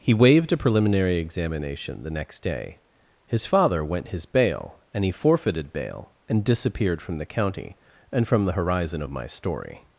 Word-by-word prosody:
He 120 Hz, -, +5 dB
waived 140 Hz, +8 st, +8 dB
a 175 Hz, -, +4 dB
preliminary 105 Hz, -, +3 dB
examination 80 Hz, -4 st, -5 dB
the 80 Hz, -, -8 dB
next 75 Hz, -2 st, -7 dB
day; -, -, -6 dB, 0.5 s
his 115 Hz, -1 st, -1 dB
father 175 Hz, -, +3 dB
went 90 Hz, +2 st, -4 dB
his 90 Hz, -3 st, -7 dB
bail, 125 Hz, +6 st, 0 dB
and 100 Hz, -, 0 dB
he 95 Hz, -, +1 dB
forfeited 105 Hz, -, +1 dB
bail -, -, -8 dB
and 110 Hz, -1 st, +1 dB
disappeared 115 Hz, -, 0 dB
from 85 Hz, -5 st, -7 dB
the 75 Hz, -, -6 dB
county 100 Hz, -4 st, -4 dB, 0.3 s
and 115 Hz, -, +1 dB
from 110 Hz, -3 st, +3 dB
the 95 Hz, 0 st, -1 dB
horizon 85 Hz, -3 st, -1 dB
of 75 Hz, -, -7 dB
my 65 Hz, -2 st, -7 dB
story. -, -, -8 dB
95 Hz, 175 wpm, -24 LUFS, 80-115 Hz, 0.5 s, waived